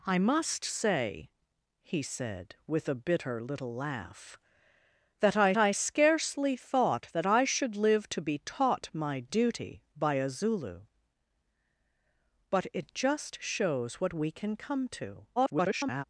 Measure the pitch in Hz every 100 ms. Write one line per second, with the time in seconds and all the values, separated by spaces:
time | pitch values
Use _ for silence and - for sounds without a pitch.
0 | - 180 202 302 311 - - - 220 165
1 | 113 82 - _ _ _ _ _ - 170
2 | 131 - 120 92 90 - - 156 - 127
3 | 165 170 135 117 120 143 127 120 147 127
4 | 87 - - - _ _ _ _ _ _
5 | _ _ 208 208 196 202 208 202 - -
6 | 302 320 - - 277 254 - 262 208 120
7 | - 170 185 220 262 - 269 202 214 214
8 | 208 - 156 147 - - 262 - - 160
9 | 147 135 123 214 240 - 98 98 _ -
10 | 151 139 135 131 214 214 117 87 104 _
11 | _ _ _ _ _ _ _ _ _ _
12 | _ _ _ _ _ 190 - - - -
13 | 262 294 - - - - 190 135 120 -
14 | 185 165 156 - 208 214 - 277 254 -
15 | 101 101 - 240 262 151 180 - 277 240